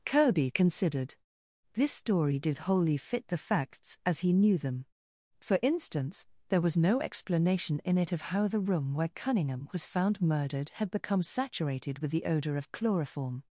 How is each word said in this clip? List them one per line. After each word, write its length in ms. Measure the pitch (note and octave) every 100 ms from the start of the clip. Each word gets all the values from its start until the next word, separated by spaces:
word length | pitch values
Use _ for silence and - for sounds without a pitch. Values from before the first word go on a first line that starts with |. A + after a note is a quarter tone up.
Kirby 460 | - C#4+ D4 D#3+ C3
considered. 640 | - F3+ - E3+ C#3 C3 - _ _ _ _ _
This 180 | - C#4+
story 480 | - - F#3 D3 C#3
did 200 | D#3 C#3
wholly 380 | - F#3+ E3 D3
fit 320 | - - -
the 80 | E3+
facts 600 | - G3 C3+ - - -
as 140 | - E3
he 140 | F3+
knew 240 | F#3 G#3 F3+
them. 280 | C#3 B2+ C3 _ _ _ _ _
For 180 | - G3
instance, 640 | C4 E4 - D3+ C3+ - - - _
there 100 | F#3
was 160 | E3
no 260 | E3 E3+ B3
explanation 800 | - - - E3+ F3 F#3 - D3
in 120 | - F3+
it 140 | F3
of 100 | E3
how 260 | - F#3+ G#3
the 120 | G#3+
room 340 | F#3+ F3 C#3
where 140 | C#3+ E3
Cunningham 600 | - C4+ A#3 C#3+ B2+ -
was 140 | F3
found 360 | - F3+ F#3+ G3+
murdered 480 | E3 D3+ C#3+ C#3 D3
had 160 | - G3+
become 320 | - - G3
saturated 760 | E3+ - C4+ - D3+ C3 - C3+
with 120 | D3
the 140 | D#3+
odor 320 | F3 D#3+ D3 C#3+
of 140 | -
chloroform. 680 | - A3+ F#3+ C#3+ - C3 B2 - _